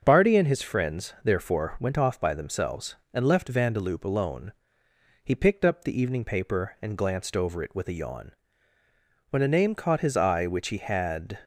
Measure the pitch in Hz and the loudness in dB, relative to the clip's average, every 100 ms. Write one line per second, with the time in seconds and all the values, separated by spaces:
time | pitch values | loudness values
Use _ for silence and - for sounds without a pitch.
0 | - 156 208 214 160 135 - 107 80 80 | 8 6 8 6 4 0 -2 -2 -2 -4
1 | - - 110 92 - 85 80 - 123 143 | -10 -6 0 0 0 -2 -2 -4 -2 0
2 | 131 - 82 76 73 - 85 - - - | 0 0 -2 -2 -6 -4 -4 -4 -12 -14
3 | _ 123 131 180 - 123 120 110 92 82 | _ -2 2 2 0 0 0 0 -2 -4
4 | 95 104 90 64 82 - _ _ _ _ | -2 -2 -2 -6 -12 -18 _ _ _ _
5 | _ _ - 127 196 202 175 165 - 123 | _ _ -4 2 2 4 0 0 -4 -2
6 | 123 127 110 95 92 95 92 - 107 98 | -2 -2 -4 -4 -2 -4 -4 -8 -10 -2
7 | 98 92 - 98 90 85 76 95 92 85 | -2 -2 -4 -2 -2 -4 -6 -6 -6 -6
8 | 64 62 - _ _ _ _ _ _ _ | -6 -8 -14 _ _ _ _ _ _ _
9 | _ _ _ 139 139 160 208 214 175 160 | _ _ _ 0 4 4 2 0 0 2
10 | 139 127 92 85 87 90 - 104 - 95 | 2 2 2 2 0 -2 -4 -6 -2 -2
11 | 87 80 82 101 | -2 -4 -8 -14